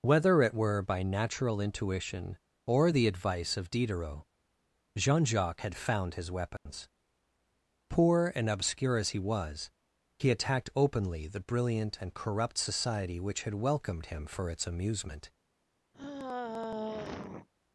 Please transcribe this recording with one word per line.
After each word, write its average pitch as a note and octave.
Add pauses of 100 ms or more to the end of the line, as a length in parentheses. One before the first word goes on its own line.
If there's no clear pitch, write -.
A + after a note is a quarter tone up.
Whether D#3
it A#2
were G#2
by F#2+
natural G#2+
intuition F#2 (280)
or C#3+
the C#3
advice F2+
of F#2
Diderot, E2+ (720)
Jean C#3+
Jacques G2+
had G2
found F#2+
his F2
weapons; - (1000)
poor E3+
and A2+
obscure A#2+
as G#2+
he G#2
was, F#2 (480)
he C3
attacked B2+
openly F#2+
the G#2
brilliant A2+
and F#2
corrupt A2
society G2
which G2
had G#2+
welcomed G#2
him D#2
for F2+
its -
amusement. F2 (2500)